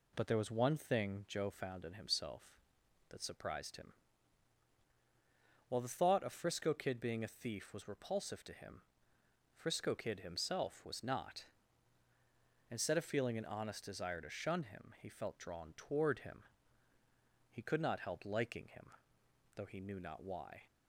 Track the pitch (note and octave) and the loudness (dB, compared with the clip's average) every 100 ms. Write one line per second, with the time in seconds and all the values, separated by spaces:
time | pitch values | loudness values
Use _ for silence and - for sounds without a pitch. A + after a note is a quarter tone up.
0 | _ - A2+ A2 G#2 A2+ B2+ D3+ - A#2+ | _ -2 4 6 6 6 6 6 4 4
1 | G2+ G2 G2+ G2+ G2+ - F#2+ F#2 E2+ A2 | 4 0 -2 0 0 0 -4 -4 -6 -10
2 | F2 - D#2 A#1+ - - _ _ _ _ | 0 0 0 -8 -12 -20 _ _ _ _
3 | _ - - G2 G2+ D2+ C#2+ - - - | _ -8 -8 -4 -2 -2 -4 -10 -14 -18
4 | _ _ _ _ _ _ _ _ _ _ | _ _ _ _ _ _ _ _ _ _
5 | _ _ _ _ _ - _ B2+ B2 - | _ _ _ _ _ -20 _ 0 0 6
6 | F3+ F#3+ B2+ - F3 - D#3+ C#3+ C#3+ A#2+ | 8 8 4 0 0 2 2 2 0 0
7 | A#2+ A2+ A2 - B2 G2+ - G#2 - G2+ | 0 0 -2 -4 -4 -4 -6 -10 -8 -10
8 | - G3 - G#2 - - - - _ _ | -2 -2 -2 -8 -8 -12 -12 -14 _ _
9 | _ _ _ _ _ - D#3+ - C3 A#2 | _ _ _ _ _ -4 0 2 2 0
10 | A#2 G2 F2 E2+ - F#3 G#2 - - - | 0 -2 -4 -2 0 0 0 -4 -8 -4
11 | A#2+ B2+ - - - _ _ _ _ _ | 0 0 -2 -10 -14 _ _ _ _ _
12 | _ _ _ _ _ _ _ A2+ - D#3+ | _ _ _ _ _ _ _ 0 4 4
13 | - C#3+ B2+ A2+ G#2+ G#2 G#2+ - - F#2 | 4 2 2 0 -2 -2 -2 -4 -8 -4
14 | F2+ F2 D#2+ - D3+ F3 A#2 - - - | -2 -2 -4 -2 0 0 -2 -10 -14 -14
15 | G2 - G#2 - - E2+ D#2+ - - C#3+ | -14 -4 -4 -4 -8 -6 -8 -12 -2 2
16 | D#3 B2 - - - _ _ _ _ _ | 4 2 -4 -12 -18 _ _ _ _ _
17 | _ _ _ _ _ - - D#3 D3+ G2 | _ _ _ _ _ -10 0 2 2 0
18 | - F2 G2+ G#2+ A#2+ - - - - - | -2 -6 0 0 0 -4 -10 -16 -18 -20
19 | _ _ _ _ _ - G2+ G2 F#2+ G2 | _ _ _ _ _ -10 -8 -6 -6 -6
20 | F2 C#2+ F#2 F2 G#1+ - - _ | -6 -8 -6 -6 -6 -12 -18 _